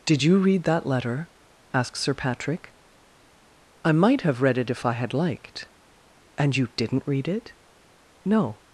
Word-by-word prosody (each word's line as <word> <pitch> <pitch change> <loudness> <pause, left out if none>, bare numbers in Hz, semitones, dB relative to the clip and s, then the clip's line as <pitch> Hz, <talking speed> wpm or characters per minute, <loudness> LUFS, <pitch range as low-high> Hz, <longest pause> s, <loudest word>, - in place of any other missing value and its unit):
"Did 155 -4 +4
you 175 +6 +7
read 190 -2 +3
that 165 0 +1
letter?" 130 +4 -3 0.4
asked 125 -2 -1
Sir 140 - 0
Patrick. 135 +5 -5 1.1
"I 160 - +5
might 205 - +5
have 140 -7 0
read 130 -2 +4
it 125 +1 -2
if 125 - -4
I 120 - +2
had 120 +1 -5
liked." 145 - -4 0.7
"And 140 -2 +2
you 130 -4 0
didn't 130 +3 -1
read 140 +1 -2
it?" 215 +8 -5 0.7
"No." 195 - +1
140 Hz, 160 wpm, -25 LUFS, 125-170 Hz, 1.1 s, you